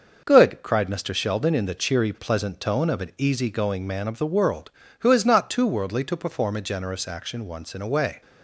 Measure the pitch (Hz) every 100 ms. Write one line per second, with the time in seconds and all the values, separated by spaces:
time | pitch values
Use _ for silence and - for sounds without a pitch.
0 | _ - - 277 160 - - 110 95 98
1 | - - 110 101 151 147 95 90 - 127
2 | 110 98 - 110 101 92 - 107 165 113
3 | 92 - 139 127 123 101 104 95 95 98
4 | 104 113 156 190 180 87 - _ - _
5 | 233 247 226 220 - - 247 117 98 113
6 | 139 165 156 - 107 107 95 98 92 95
7 | - 85 - 120 101 80 82 95 104 147
8 | 123 - - _